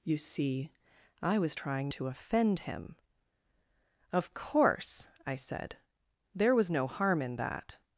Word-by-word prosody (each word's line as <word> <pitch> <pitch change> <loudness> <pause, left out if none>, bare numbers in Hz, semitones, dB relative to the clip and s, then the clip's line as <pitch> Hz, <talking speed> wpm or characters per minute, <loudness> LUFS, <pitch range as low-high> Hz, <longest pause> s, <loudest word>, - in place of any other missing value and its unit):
You 155 -2 +1
see, 140 -1 -2 0.5
I 210 - +3
was 165 -7 +1
trying 140 0 -3
to 130 -2 -4
offend 210 - +2
him." - - -9 1.2
"Of 180 0 0
course," 295 0 +2 0.2
I - - -2
said, - - -8 0.6
"there 230 +5 +5
was 220 -7 +4
no 135 -5 +1
harm 185 +2 +2
in 125 -1 -4
that. 115 - -5
160 Hz, 135 wpm, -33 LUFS, 135-200 Hz, 1.2 s, there